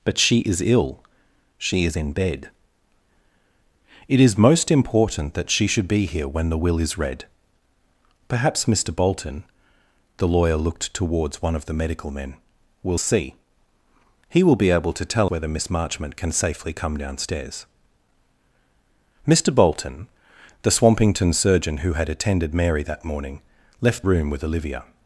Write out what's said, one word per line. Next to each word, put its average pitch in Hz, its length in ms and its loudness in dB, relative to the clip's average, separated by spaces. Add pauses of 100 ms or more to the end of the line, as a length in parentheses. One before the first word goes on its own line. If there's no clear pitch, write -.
"But - 140 -2
she - 220 2
is 92 220 -2
ill; 101 420 0 (540)
she 92 280 -2
is 80 100 -2
in 76 160 -4
bed." 87 380 -4 (1600)
"It 131 120 4
is 120 180 6
most 135 340 6
important 110 640 2
that 87 140 -6
she - 180 0
should 98 200 0
be 104 180 0
here 76 220 -4
when 82 220 -2
the 80 80 0
will 85 220 0
is 82 180 -2
read. 69 280 -6 (1000)
Perhaps 123 400 0
Mister 107 240 0
Bolton" 87 540 -4 (720)
the 92 100 0
lawyer 85 280 2
looked 78 400 -4
towards 80 460 -4
one 82 140 -2
of 80 120 -8
the 80 60 -8
medical 80 360 -6
men 69 240 -10 (480)
"will 87 180 -2
see. - 380 -2 (920)
He 170 120 2
will 175 140 6
be 98 160 2
able 85 220 2
to - 120 -6
tell 107 240 0
whether 80 180 -4
Miss 78 220 -6
Marchmont 80 480 -6
can 82 140 -4
safely 82 420 -4
come 78 240 -6
downstairs." 69 680 -8 (1600)
Mister 165 240 4
Bolton, 90 580 2 (540)
the 107 100 0
Swampington 104 600 4
surgeon 82 460 0
who 85 160 -2
had 78 160 -2
attended 82 440 -2
Mary 85 280 0
that 76 240 -8
morning, 71 340 -8 (400)
left 117 240 -2
room 87 280 2
with 73 160 -4
Olivia. 78 400 -6 (200)